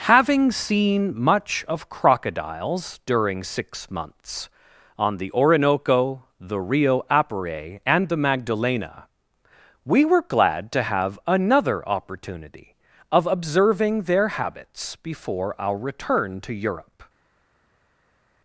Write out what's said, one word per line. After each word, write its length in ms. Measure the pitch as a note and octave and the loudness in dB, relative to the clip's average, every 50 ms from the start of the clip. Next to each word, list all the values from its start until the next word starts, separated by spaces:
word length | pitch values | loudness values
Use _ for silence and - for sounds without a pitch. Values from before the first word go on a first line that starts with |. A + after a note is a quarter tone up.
| - | 6
Having 480 | - A3+ B3+ B3+ - C#4+ C4+ C4+ C4 G#3+ | 6 6 6 6 4 2 4 2 2 0
seen 640 | - - - G#3 G#3 G#3 G3+ G3+ G3+ G3+ F#3+ C3 A2 | -2 -2 0 2 2 4 2 2 2 0 -2 -2 0
much 440 | A#2+ D3 F#3+ G#3 - - - - - | 2 2 2 2 0 -4 -6 -6 -4
of 200 | - E3 E3 - | -6 -8 -8 -8
crocodiles 1120 | _ - - - D3 B2+ - - G#2+ E2 F2 D#2 D#2 D#2+ D#2+ F2+ B2 E3+ F#3 E3+ - - - _ | _ -10 4 4 4 4 4 0 -6 -4 -4 -8 -6 -8 -6 -4 -4 -4 -4 -6 -10 -16 -12 _
during 380 | C3+ B2 A2+ G#2+ G2+ F#2+ F#2+ F#2 | 0 0 2 2 0 -2 -4 -8
six 480 | - - - - _ - - - - | -6 -6 -8 -8 _ -12 -16 -12 -8
months, 580 | G2 F2 D#2 - _ _ _ - - - - - _ _ _ _ _ _ _ _ _ | -8 -8 -8 -8 _ _ _ -14 -14 -14 -14 -14 _ _ _ _ _ _ _ _ _
on 200 | - G#2 G#2 G#2 | -2 -2 -2 0
the 140 | F#2 F#3+ F#3+ | -2 -6 -4
Orinoco, 920 | - A#2+ C3+ D#3 E3+ D3+ C#3+ C#3+ D3 C#3 _ - C3 B2+ B2+ C3+ C3+ C3 _ _ _ _ | 0 2 4 4 4 4 4 2 2 0 _ 2 2 2 2 -2 -6 -10 _ _ _ _
the 200 | F2+ F2+ G#2+ G2 | -8 -6 -4 -4
Rio 440 | F#2 F#2 C3 D3 D3 C3+ C3 B2+ - | -2 0 0 2 2 2 2 0 0
Apure 720 | _ C#3+ D3 D3+ _ A2 F#2+ F#2 E2+ D#2+ D2+ D2+ E2 F#2+ G2+ _ | _ 2 2 2 _ -4 -6 -4 -4 -6 -8 -10 -12 -16 -6 _
and 220 | B2+ D3 F3+ F#3+ | 2 2 2 2
the 80 | D#3+ F3 | 0 -2
Magdalena, 960 | D#3 C#3+ C#3+ C3+ C3 A#2+ A2+ A2+ G#2+ A#2 B2 B2+ A#2 F2+ D#2 - - - _ _ _ _ _ _ _ _ _ _ _ - _ _ _ _ | 0 0 0 0 -2 -2 -4 -2 0 0 0 0 -2 -4 -8 -12 -20 -20 _ _ _ _ _ _ _ _ _ _ _ -20 _ _ _ _
we 220 | B2 D#3+ C4 D4+ | 2 4 4 4
were 160 | D#4 F4+ F4 | 4 4 2
glad 500 | - _ - A2+ G2 F2 D#2 E2 F#2+ A2+ | 2 _ 2 4 4 4 2 -2 -8 -4
to 120 | - C3+ A2 | -2 -2 -2
have 360 | F#2 G#2+ F#2+ F#2+ F#2+ G2 - _ | 0 -2 -2 -2 -2 -4 -6 _
another 580 | - F#3 F#3+ F#3 G3+ B3+ C#4 G3 C#3 G#2+ F2 - | 0 0 2 2 4 2 2 2 0 -2 -2 -2
opportunity 920 | F#2 G2+ F#2 _ - F#2+ F2+ - - F#2 E2 D#2+ D2+ - - - _ _ _ _ _ _ _ _ _ | -4 -4 -4 _ -10 -14 -12 -10 -10 -10 -10 -12 -16 -18 -20 -20 _ _ _ _ _ _ _ _ _
of 160 | D3+ F3 D#3+ | 0 2 2
observing 760 | E3+ F#3+ F3+ E3 D#3 D3 F3+ G3 A3 A3 F3 A3 G#3 A3 A3 F#3 | 2 -2 -2 -2 0 2 4 4 4 4 2 0 0 0 -2 0
their 260 | F3+ F3 F#3+ G#3 G#3 | 0 2 2 2 0
habits 680 | - - A#2+ F2 - - - _ _ - - - - | -2 -4 -6 -6 -6 -12 -20 _ _ -14 -12 -12 -12
before 580 | _ _ D#3+ D#3 - - - G2+ F#2 F#2 G2+ - - | _ _ -10 -10 -8 -6 -6 -4 -4 -4 -4 -4 -4
our 180 | G2+ G2+ G2+ | -4 -4 -4
return 600 | G2 A2+ C#3 C3+ - - - C4+ G#3 A#2 F#2+ F#2+ G2 | -4 -6 -8 -8 -8 -4 0 0 0 0 -2 -6 -10
to 120 | - - A#2+ | -8 -8 -8
Europe. 500 | G2+ G2+ G#2+ F2+ - - _ _ _ - _ _ _ _ _ _ _ _ _ _ _ _ _ _ _ _ _ _ _ _ _ _ _ _ _ _ _ | -4 -2 -4 -4 -4 -10 _ _ _ -20 _ _ _ _ _ _ _ _ _ _ _ _ _ _ _ _ _ _ _ _ _ _ _ _ _ _ _